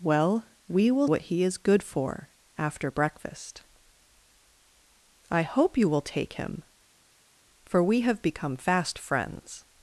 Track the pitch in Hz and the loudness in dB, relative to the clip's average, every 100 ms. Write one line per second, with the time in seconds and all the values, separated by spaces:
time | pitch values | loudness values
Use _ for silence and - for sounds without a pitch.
0 | 175 151 165 226 - _ - 180 226 262 | 4 4 4 0 -4 _ -2 2 4 4
1 | 285 - - 175 185 185 - 202 - - | 2 2 0 0 0 0 4 4 2 -4
2 | 135 - - _ _ - 151 - 143 - | -4 -6 -12 _ _ -6 -6 -4 -6 0
3 | 151 - - - - - - _ _ _ | -2 -2 -12 -12 -18 -20 -20 _ _ _
4 | _ _ _ _ _ _ _ _ _ _ | _ _ _ _ _ _ _ _ _ _
5 | _ _ _ 170 165 262 339 - 190 147 | _ _ _ -2 0 0 0 2 2 0
6 | - 151 - - - - - _ _ _ | -2 -6 -6 -8 -10 -10 -16 _ _ _
7 | _ _ _ _ _ _ - 185 175 240 | _ _ _ _ _ _ -2 2 2 2
8 | 240 214 170 - 147 131 - 180 - - | 2 0 -2 -2 -6 -4 0 0 -2 -8
9 | - 135 87 - - - _ _ | -4 -2 -2 -10 -16 -20 _ _